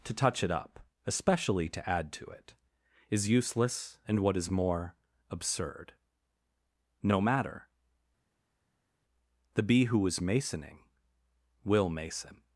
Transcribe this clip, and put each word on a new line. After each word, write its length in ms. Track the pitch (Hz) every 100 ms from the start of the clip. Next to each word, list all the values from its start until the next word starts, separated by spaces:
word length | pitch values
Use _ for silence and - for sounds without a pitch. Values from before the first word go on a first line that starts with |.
To 80 | -
touch 300 | 117 135 -
it 80 | 90
up, 280 | 82 - - - _
especially 640 | - - - 175 - 95 80
to 200 | - -
add 240 | 87 76
to 120 | - -
it, 280 | - - _ _ _ _ _ _
is 180 | 107 101
useless 720 | 123 - 117 120 - - - -
and, 120 | 107
what 160 | 98 95
is 140 | 87
more, 460 | 92 90 87 87 - _ _ _
absurd. 640 | 85 - - 73 - - _ _ _ _ _ _ _ _ _ _ _
No 180 | 104 98
matter: 480 | 104 135 92 - - _ _ _ _ _ _ _ _ _ _ _ _ _ _ _ _ _ _
the 80 | -
Bee 240 | 107 123 120
who 200 | 117 95
is 140 | 82
masoning 600 | 90 120 - 82 73 - _ _ _ _ _ _ _ _
will 260 | - 104 92
mason. 520 | 80 80 - - 101 _